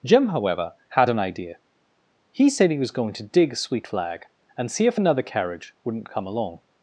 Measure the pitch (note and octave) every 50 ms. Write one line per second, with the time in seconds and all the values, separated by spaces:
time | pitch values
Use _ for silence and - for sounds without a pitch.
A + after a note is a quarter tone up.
0 | - B2 G3+ C4 C#4+ A3 E3+ C3+ G#2 F#2+ F2 F2 E2+ E2+ - _ _ _ - C3
1 | B2+ A#2+ A#2 A2 G2 F#2 F2 - - - E2 _ _ _ _ _ _ _ _ _
2 | _ _ _ _ _ _ _ - C4+ C#4+ C4+ - G3+ F3 D#3 C#3+ C3 A#2 - C3
3 | A#2 G#2+ F#2+ - G#2+ G#2 - F3+ E3+ C#3+ B2 - - - C3 A2+ - - - F#2+
4 | F2 E2+ E2+ E2+ - _ _ _ _ _ _ - A#2+ - - - G#3+ A#3+ A#3 A3
5 | G3+ E3+ D3 C3 B2+ - - G#2+ F#2 F2+ F2 E2 - - _ _ _ A#2+ A2+ A2+
6 | G#2+ - - A2 G2 F#2+ G#2 A#2 A2 F2+ E2+ - _ _ _ _